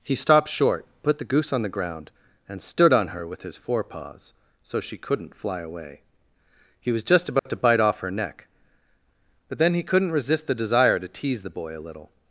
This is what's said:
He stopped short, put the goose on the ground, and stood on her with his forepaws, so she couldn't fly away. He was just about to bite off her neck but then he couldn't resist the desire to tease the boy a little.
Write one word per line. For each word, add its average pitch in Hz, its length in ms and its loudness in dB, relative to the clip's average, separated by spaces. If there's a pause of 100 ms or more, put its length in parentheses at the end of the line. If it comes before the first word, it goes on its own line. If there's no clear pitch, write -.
He 139 120 0
stopped 151 340 4
short, 107 380 0 (160)
put 147 140 0
the 131 80 -8
goose 147 280 0
on 123 80 0
the 107 80 -2
ground, 85 420 -6 (360)
and 98 140 -10
stood 170 320 4
on 101 160 2
her 87 180 -8
with 85 160 -10
his 87 140 -10
forepaws, 90 760 -6 (280)
so - 180 -6
she 101 180 -8
couldn't 104 380 -6
fly 92 260 -6
away. 80 400 -12 (800)
He - 120 -2
was 117 120 -2
just 175 260 2
about 131 200 -2
to 107 60 -2
bite 117 240 4
off 107 200 2
her 92 120 -6
neck 95 360 -8 (1040)
but 123 80 -8
then 170 140 4
he 170 100 0
couldn't 185 300 0
resist 147 340 0
the 135 80 0
desire 113 420 4
to 90 120 -6
tease 127 340 -4
the 95 60 -8
boy 82 280 -8
a 78 40 -10
little. 78 280 -14 (220)